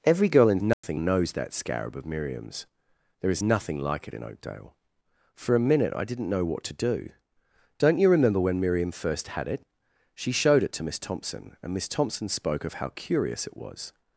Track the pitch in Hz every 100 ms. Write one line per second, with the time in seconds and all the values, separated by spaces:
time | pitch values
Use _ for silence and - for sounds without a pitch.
0 | - 170 202 147 113 95 107 113 - 78
1 | 85 95 85 - 64 - - 58 57 64
2 | 80 80 71 62 55 - - _ _ _
3 | _ _ 95 87 104 110 - 73 71 73
4 | - 58 57 52 - 50 52 _ _ _
5 | _ _ _ - - 120 120 151 104 -
6 | 104 123 92 95 87 - - 73 120 101
7 | - - _ _ _ _ _ _ 147 165
8 | 190 170 123 98 92 92 92 87 87 -
9 | 85 76 - - 67 127 _ _ _ _
10 | _ - - 127 151 143 95 - 80 -
11 | - 92 - - - - - 92 - -
12 | 151 - 104 - 80 73 80 - 69 -
13 | - 165 76 58 - - 107 90 - _
14 | _